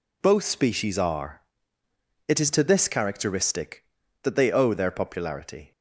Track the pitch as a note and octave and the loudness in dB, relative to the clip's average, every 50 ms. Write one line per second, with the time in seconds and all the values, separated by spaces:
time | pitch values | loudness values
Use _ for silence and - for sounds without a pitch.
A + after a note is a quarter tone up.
0 | _ _ _ _ - F#3+ G3+ G#3 - - - - C#3 A#2+ G#2 - - G#2 F2+ G2 | _ _ _ _ 2 4 4 4 2 -4 -2 0 0 0 0 -2 -4 -2 0 0
1 | F#2 E2+ D#2+ D2+ C#2+ D2+ D2+ _ _ _ _ _ _ _ _ _ _ _ _ _ | 0 0 0 -4 -6 -10 -12 _ _ _ _ _ _ _ _ _ _ _ _ _
2 | _ _ _ _ _ - D#3 D3 D3+ C#3+ - D#3 C#3+ - G3 F#3 - - - B2+ | _ _ _ _ _ -2 0 0 0 0 2 2 4 4 4 2 2 0 0 0
3 | G#2+ G2+ G2+ - - G#2+ F#2 F#2+ - - - E2+ D#2 - - - _ _ _ _ | -2 -2 -4 -4 -4 -4 -2 -2 -2 -2 -2 -4 -8 -8 -12 -20 _ _ _ _
4 | _ _ _ _ - C3+ - C#3 C3+ A2+ E2+ B2+ C3+ A#2+ G#2 F2 F#2 F#2 - - | _ _ _ _ -6 -2 2 2 2 4 4 2 2 2 2 0 -2 -4 -2 -4
5 | F#2+ - - F2+ E2+ D#2+ D2 C#2+ D#2 - - D2+ D2+ _ _ _ | -6 -6 -4 -6 -6 -6 -6 -8 -12 -14 -18 -18 -20 _ _ _